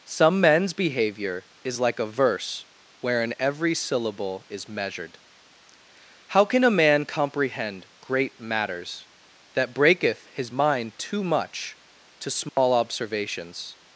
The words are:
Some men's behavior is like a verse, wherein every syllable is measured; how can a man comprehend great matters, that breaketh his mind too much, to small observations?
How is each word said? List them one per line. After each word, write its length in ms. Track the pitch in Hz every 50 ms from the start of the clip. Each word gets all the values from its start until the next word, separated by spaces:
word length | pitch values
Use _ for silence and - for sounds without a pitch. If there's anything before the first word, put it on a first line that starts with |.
| _
Some 380 | - - - 165 160 185 196
men's 320 | 185 156 151 170 196 190 175
behavior 720 | - 190 156 131 131 113 107 98 107 101 95 90 92 - _ _ _ _
is 160 | 131 123 120
like 200 | 123 120 - -
a 80 | 113
verse, 580 | 110 107 127 135 123 101 87 - - - - - _ _ _ _ _ - _
wherein 340 | - 123 123 117 117 117 117 -
every 360 | 131 139 147 147 165 170 165
syllable 720 | - - - 147 123 117 110 101 98 104 95 95 95 - _
is 180 | 104 98 -
measured; 520 | - 107 104 101 98 - - 85 80 - - _ _ _ _ _ _ _ _ _ - - _ _ _ - - - - - - - -
how 160 | - 196 208
can 180 | 208 - 254
a 80 | 254 247
man 340 | 214 175 160 151 147 147 147
comprehend 840 | - - 160 143 139 - 143 139 127 113 135 117 107 98 92 90 - _ _
great 400 | - - 131 131 135 - _ -
matters, 680 | 117 113 113 110 107 98 90 87 90 - - - - _ _ _ _ _ _ _ _ _ _
that 200 | 135 131 120 120
breaketh 540 | 131 143 160 185 180 - 123 110 - - -
his 200 | - - 127 113
mind 480 | 123 135 143 151 143 123 117 110 - -
too 260 | - - - 208 196
much, 540 | 175 160 131 92 - - - - - - - _ _ _ - - - _ _
to 100 | - 139
small 460 | - - - 156 _ 135 131 127 127
observations? 1040 | 120 117 113 - - 120 104 110 104 104 104 - - 85 87 87 - - - - - - - _